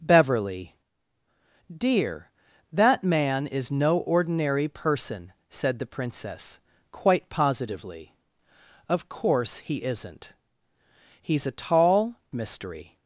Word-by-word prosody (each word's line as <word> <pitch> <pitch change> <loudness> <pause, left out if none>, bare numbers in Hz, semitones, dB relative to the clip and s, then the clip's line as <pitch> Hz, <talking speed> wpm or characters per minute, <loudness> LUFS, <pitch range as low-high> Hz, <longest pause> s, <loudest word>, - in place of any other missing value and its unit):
"Beverly, 115 - +4 1.0
dear, 255 - -1 0.4
that 230 +2 +6
man 145 -6 +1
is 135 -2 -5
no 150 +5 +3
ordinary 165 -5 +1
person," 115 - -4 0.2
said 130 -4 -2
the 130 - -4
princess, 125 0 -9 0.3
quite 185 -2 +2
positively. 125 - -3 0.7
"Of - - -1
course 120 -2 -1
he 150 -3 -6
isn't. 125 -3 -7 0.9
He's 150 -4 -1
a 135 - -2
tall, 185 - +4 0.2
mystery." 110 -3 -9
145 Hz, 95 wpm, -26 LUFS, 125-170 Hz, 1.0 s, that